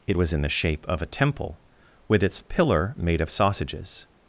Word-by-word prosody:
It 100 - +1
was 90 -2 +1
in 75 - 0
the 75 - -1
shape 80 -1 0
of 90 -2 -2
a - - -3
temple, 140 - -2 0.5
with - - +4
its - - 0
pillar 100 +8 +2
made 85 -2 0
of 80 - -2
sausages. 100 -1 -1
85 Hz, 195 wpm, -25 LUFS, 80-100 Hz, 0.5 s, with